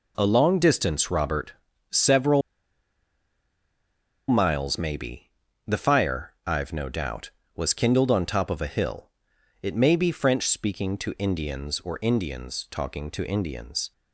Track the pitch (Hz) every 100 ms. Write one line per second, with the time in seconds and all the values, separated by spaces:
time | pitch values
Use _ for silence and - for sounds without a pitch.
0 | _ - 101 113 156 185 165 - 92 76
1 | - 85 71 76 - - _ _ _ -
2 | - 135 135 143 - _ _ _ _ _
3 | _ _ _ _ _ _ _ _ _ _
4 | _ _ - 117 92 73 69 - 82 73
5 | 62 60 _ _ _ _ - 104 - 143
6 | 80 65 - _ - 78 71 78 67 76
7 | 69 55 - _ _ - 80 - 117 127
8 | 131 107 85 104 90 78 76 - 76 50
9 | _ _ _ _ _ _ 98 90 135 165
10 | 175 - 135 127 - - 107 - 95 98
11 | - - 98 85 76 67 73 - 87 80
12 | 113 120 82 64 64 - - - 67 73
13 | 76 - - 104 85 60 60 67 - _
14 | _